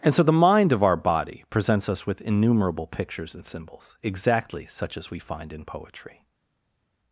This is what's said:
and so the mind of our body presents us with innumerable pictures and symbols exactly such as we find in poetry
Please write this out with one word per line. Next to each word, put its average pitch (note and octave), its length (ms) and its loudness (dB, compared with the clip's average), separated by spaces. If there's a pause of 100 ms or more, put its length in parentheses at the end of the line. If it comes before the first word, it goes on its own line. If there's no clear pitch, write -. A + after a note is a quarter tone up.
and D3+ 120 4
so F3 80 4
the D3+ 100 6
mind F3+ 380 6
of A2 100 2
our F#2+ 140 6
body D#2+ 540 -2
presents G#2 380 0
us F#2+ 200 -4
with G2 140 -6
innumerable G#2 680 2
pictures - 480 -8
and E2+ 100 -16
symbols - 560 -16
exactly F#2+ 640 -2
such - 320 -10
as - 140 -14
we E2+ 80 -10
find D#2 320 -12
in D#2 140 -14
poetry - 600 -18 (880)